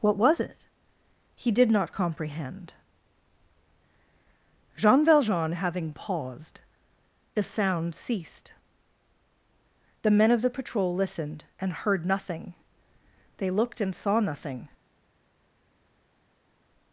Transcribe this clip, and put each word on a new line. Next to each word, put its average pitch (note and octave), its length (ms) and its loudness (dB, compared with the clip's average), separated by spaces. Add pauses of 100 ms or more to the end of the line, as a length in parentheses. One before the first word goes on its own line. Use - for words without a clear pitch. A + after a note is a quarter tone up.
What G#3 160 4
was B3+ 220 4
it? - 180 -8 (760)
He - 160 -2
did A3+ 200 4
not G3+ 220 0
comprehend. D#3 800 -6 (2000)
Jean B3+ 300 4
Valjean G#3 480 4
having E3 400 -4
paused, D3 680 -8 (760)
the G#3 80 0
sound F3 520 -2
ceased. - 580 -8 (1500)
The G#3+ 80 4
men G#3+ 180 6
of A#3 120 4
the B3 100 2
patrol F#3+ 420 -2
listened, D#3+ 500 -4 (160)
and F#3+ 120 -4
heard F3+ 340 -2
nothing, F3+ 480 -4 (840)
they F#3+ 140 -2
looked A3 280 0
and F#3+ 140 -2
saw G#3 240 0
nothing. D3 500 -4 (2250)